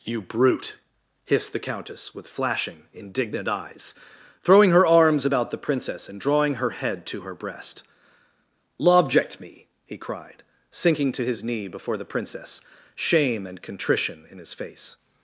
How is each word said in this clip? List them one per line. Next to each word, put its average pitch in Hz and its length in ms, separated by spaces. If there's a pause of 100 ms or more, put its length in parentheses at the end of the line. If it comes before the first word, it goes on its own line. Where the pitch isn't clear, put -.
"You 117 160
brute!" 113 580 (480)
hissed - 280
the 113 60
Countess, - 560
with 101 120
flashing, 110 640
indignant 104 560
eyes, 95 460 (480)
throwing 196 300
her 175 120
arms 160 440
about 127 260
the 113 60
Princess 120 500
and 101 140
drawing 147 320
her 120 160
head 101 380
to 107 140
her 95 120
breast. - 500 (920)
"Lobject 151 640
me," - 240 (200)
he 107 120
cried, 85 440 (300)
sinking 147 400
to 123 140
his 110 180
knee 113 240
before 101 300
the 101 100
Princess, - 540 (340)
shame 123 500
and 92 160
contrition 92 680
in 98 80
his 85 160
face. - 420 (280)